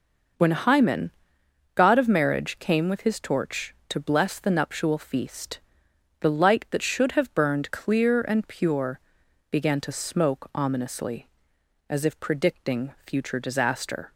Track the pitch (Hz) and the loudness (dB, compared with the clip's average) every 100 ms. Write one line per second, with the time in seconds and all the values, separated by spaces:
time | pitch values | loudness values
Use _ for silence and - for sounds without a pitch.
0 | _ _ _ _ 165 160 - 285 208 87 | _ _ _ _ 2 4 4 4 4 2
1 | 175 _ _ _ _ _ _ - 185 247 | -6 _ _ _ _ _ _ 4 6 6
2 | 233 180 139 139 147 - - 160 175 196 | 4 4 2 0 -4 -8 0 0 0 0
3 | 220 208 - 139 - - - _ _ 151 | -2 -4 -2 -2 -2 -8 -10 _ _ -6
4 | 143 147 196 - 208 170 147 - 160 151 | 0 2 2 -2 0 0 0 -2 -2 -2
5 | - 131 - - - - _ _ _ _ | -4 -6 -6 -12 -14 -14 _ _ _ _
6 | _ _ 156 151 180 226 - - - - | _ _ -2 4 4 4 -2 -6 -4 -2
7 | 262 - 262 - 147 143 143 - - 220 | 0 0 -2 0 0 0 -4 -6 -2 0
8 | 233 240 - 220 - - 170 143 127 131 | 2 0 0 -4 -4 -4 -2 0 -4 -8
9 | _ _ _ _ _ 156 151 143 143 135 | _ _ _ _ _ -2 0 -2 -4 -10
10 | - 180 156 135 - - 139 131 123 - | -6 0 0 0 -8 -4 -2 -2 -6 -8
11 | - 120 - _ _ _ _ _ _ 147 | -8 -8 -14 _ _ _ _ _ _ -2
12 | 151 - - 151 175 - - 120 135 - | -2 -4 -4 0 0 0 -6 -4 -6 -12
13 | - 139 - 127 127 131 123 131 - - | -6 -6 -4 -6 -4 0 0 -2 -8 -10
14 | - | -10